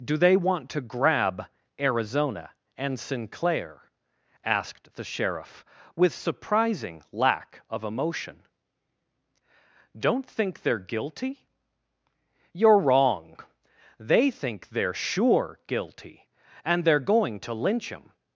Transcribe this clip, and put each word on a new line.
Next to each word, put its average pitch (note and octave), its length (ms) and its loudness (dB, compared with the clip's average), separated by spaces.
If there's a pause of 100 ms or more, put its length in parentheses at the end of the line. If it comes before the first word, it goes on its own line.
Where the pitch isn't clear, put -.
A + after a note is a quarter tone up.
"Do D3 140 -2
they F3+ 180 6
want F3 360 -2
to D3+ 100 -4
grab A#2 640 0 (340)
Arizona A#2 720 -2 (240)
and C3+ 240 -6
Sinclair?" A#2+ 920 -6 (520)
asked - 520 -4
the A2+ 80 -10
sheriff, F2+ 600 -6 (320)
with F3 180 2
surprising D#3+ 1000 -4
lack A2 580 0
of A2 140 -6
emotion. A2+ 600 -6 (1500)
"Don't E3+ 280 0
think G3 380 -4
they're A#2+ 160 0
guilty?" C3+ 680 -6 (1080)
"You're G#3 260 8
wrong. B2+ 600 2 (600)
They F#3+ 320 2
think A#2 380 -8
they're G2+ 240 -2
sure E3+ 760 0
guilty, G2+ 600 -8 (360)
and F3 180 2
they're D3+ 160 4
going C#3 420 0
to A#2 120 -8
lynch F#3+ 380 -2
'em." D#2+ 200 -14 (240)